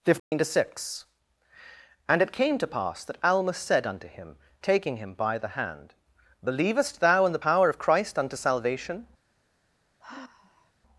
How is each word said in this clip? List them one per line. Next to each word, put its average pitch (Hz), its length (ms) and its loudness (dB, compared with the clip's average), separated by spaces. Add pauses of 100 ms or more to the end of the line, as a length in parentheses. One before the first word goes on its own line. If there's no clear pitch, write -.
Fifteen 156 360 2
to 156 60 2
six - 600 -4 (1040)
And 170 140 6
it 185 80 0
came 269 260 0
to 165 80 -2
pass 95 380 -4
that - 200 -12
Alma 185 300 2
said 139 320 0
unto 95 220 -8
him, 82 300 -18 (260)
taking 190 340 0
him 101 160 -10
by 110 240 -2
the 107 120 -6
hand: 87 440 -8 (500)
Believest 180 580 -2
thou 185 260 6
in 175 60 0
the 160 120 -6
power 170 260 4
of 151 120 0
Christ 170 400 2
unto 135 180 -4
salvation? 131 720 -2 (1900)